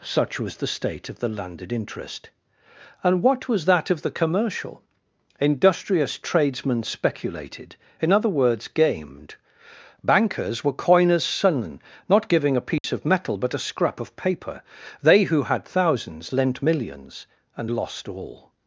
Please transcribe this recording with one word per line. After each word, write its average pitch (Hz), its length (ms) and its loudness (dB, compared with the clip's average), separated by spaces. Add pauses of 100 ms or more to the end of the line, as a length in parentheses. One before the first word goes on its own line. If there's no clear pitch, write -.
Such - 360 -2
was 104 180 -6
the 139 100 -4
state - 420 -6
of - 100 -12
the 117 100 -2
landed 98 420 -8
interest; - 600 -8 (720)
and 180 180 4
what 254 260 2
was 190 180 -2
that 175 240 2
of 165 120 0
the 147 100 -2
commercial? 180 680 -2 (580)
Industrious 147 800 2
tradesmen 135 680 0
speculated; - 920 -6 (240)
in 160 120 2
other 208 180 4
words, 127 380 2
gamed. 80 680 -2 (680)
Bankers 131 600 0
were 139 100 2
coiners; 175 500 4
sons 113 560 -2 (300)
not - 180 4
giving 143 300 2
a 123 40 2
piece - 300 -4
of 117 140 -4
metal, 156 320 0
but 127 160 -2
a 135 60 -6
scrap - 400 -4
of - 160 -10
paper. - 480 -6 (380)
They 185 220 8
who 151 200 2
had 110 220 -2
thousands 131 680 -2
lent 131 300 0
millions, 85 680 -4 (300)
and 113 120 -6
lost 113 400 -6
all. 92 440 -12 (160)